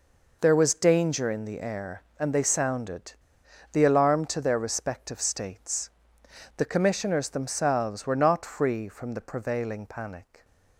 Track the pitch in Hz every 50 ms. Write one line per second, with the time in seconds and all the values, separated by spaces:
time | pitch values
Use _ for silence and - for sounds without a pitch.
0 | _ _ _ _ _ _ _ _ - 160 156 156 160 147 - _ - 170 165 170
1 | 170 160 143 - 127 113 107 107 110 107 107 - - 117 110 98 98 95 92 98
2 | _ _ _ - 151 147 139 143 135 - - 160 139 131 131 123 117 101 87 87
3 | _ - - _ _ _ _ _ _ _ - - - _ - 151 151 143 139 143
4 | 143 143 147 156 160 - - 160 131 135 123 113 113 110 - - _ 131 123 -
5 | _ - 120 - - - - - 104 95 95 _ _ - - - - - _ _
6 | _ _ _ _ _ _ - - - - _ - 147 - - 175 185 196 185 -
7 | - 202 175 147 135 - - 139 135 131 - - 165 147 135 123 117 110 101 101
8 | - 131 131 131 147 156 170 170 - - - - 147 131 120 113 110 101 - -
9 | - 120 117 107 - - - 127 104 123 120 120 117 113 107 104 104 - - 117
10 | 113 104 92 87 - _ _ _ _ _ _ _ _ _ _